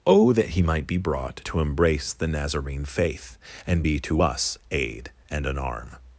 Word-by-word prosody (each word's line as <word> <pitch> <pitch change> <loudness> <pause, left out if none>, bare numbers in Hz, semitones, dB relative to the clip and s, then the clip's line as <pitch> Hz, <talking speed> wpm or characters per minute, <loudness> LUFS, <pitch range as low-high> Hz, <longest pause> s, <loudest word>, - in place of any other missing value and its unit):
Oh 110 +6 +8
that 110 -6 +3
he 90 +3 +1
might 80 -4 +1
be 90 - -1
brought 65 -8 -3
to 80 - -1
embrace 75 +1 +2
the 80 - -3
Nazarene 70 -2 -3
Faith 70 - -3 0.3
and 85 -3 +2
be 75 -2 +1
to - - +1
us - - +2
aid - - -3 0.2
and 75 -3 -3
an 70 +1 -2
arm!" 65 -2 -7
75 Hz, 185 wpm, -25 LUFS, 70-85 Hz, 0.3 s, Oh